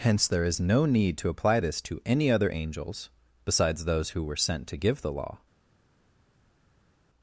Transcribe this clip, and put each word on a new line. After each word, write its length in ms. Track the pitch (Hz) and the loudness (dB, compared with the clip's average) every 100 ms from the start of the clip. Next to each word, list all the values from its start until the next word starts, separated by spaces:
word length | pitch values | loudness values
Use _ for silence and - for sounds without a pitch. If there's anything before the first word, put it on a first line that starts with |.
Hence 260 | 117 104 - | 4 4 2
there 160 | 87 | 2
is 160 | 85 85 | 0 0
no 280 | 87 120 156 | 2 2 4
need 280 | 117 98 78 | 4 2 0
to 100 | 90 | -4
apply 300 | 78 107 117 | 0 2 2
this 240 | 85 - | 0 -4
to 180 | - 82 - | -8 -8 0
any 260 | 135 147 | 0 2
other 180 | 110 98 | 2 2
angels 600 | 80 78 76 71 95 - _ _ _ | 0 -6 -8 -10 -10 -16 _ _ _
besides 400 | - - 82 80 | -2 2 2 0
those 280 | 82 80 80 | 0 0 0
who 120 | 87 | -4
were 100 | 78 | -4
sent 320 | 73 - 78 62 | -2 -2 -4 -8
to 100 | 73 | -2
give 240 | 98 143 | -2 0
the 100 | 78 | -4
law. 280 | 71 - - _ _ _ _ _ _ _ _ _ _ _ _ _ _ _ _ _ _ | -6 -8 -12 _ _ _ _ _ _ _ _ _ _ _ _ _ _ _ _ _ _